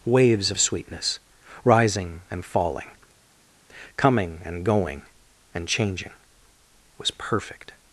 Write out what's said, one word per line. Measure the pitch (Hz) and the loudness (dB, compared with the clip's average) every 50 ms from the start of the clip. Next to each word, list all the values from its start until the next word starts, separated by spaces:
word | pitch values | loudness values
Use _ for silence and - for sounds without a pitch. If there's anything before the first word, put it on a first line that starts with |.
| _ | _
Waves | 117 120 127 127 120 113 101 95 - | 4 4 6 6 6 4 2 0 -4
of | 98 - | 0 0
sweetness, | - - - 87 - - 95 80 - - - - _ _ _ _ _ - - - - | 0 0 0 -6 -8 -10 -14 -6 -6 -6 -6 -6 _ _ _ _ _ -20 -20 0 4
rising | 127 113 113 117 107 95 104 90 87 85 85 - - | 6 6 6 6 4 0 -2 -6 -8 -12 -14 -12 -10
and | - 90 87 | -10 -10 -10
falling, | - - 98 87 82 67 65 - - - _ _ _ _ _ _ _ _ _ _ _ _ _ _ _ - - - - _ | -2 -2 0 0 0 -2 -6 -10 -14 -20 _ _ _ _ _ _ _ _ _ _ _ _ _ _ _ -20 -20 -20 -14 _
coming | - - 139 127 110 92 85 82 85 90 | 0 2 2 2 2 -2 -4 -8 -12 -12
and | - 85 87 85 | -10 -10 -4 0
going, | - 107 104 90 76 71 69 - - _ _ _ _ _ _ _ _ _ | 0 2 2 0 -2 -6 -12 -16 -20 _ _ _ _ _ _ _ _ _
and | 87 85 87 | -10 -6 -4
changing; | - - 110 101 92 87 - - - - _ _ _ _ _ _ _ _ _ _ _ _ _ _ _ - | -2 -2 -2 -2 -4 -6 -10 -14 -18 -20 _ _ _ _ _ _ _ _ _ _ _ _ _ _ _ -8
was | - - | -8 -8
perfect." | - - - - 117 101 - - - - - - - _ _ _ | -8 -6 -6 -4 -4 -4 -4 -8 -16 -18 -18 -20 -20 _ _ _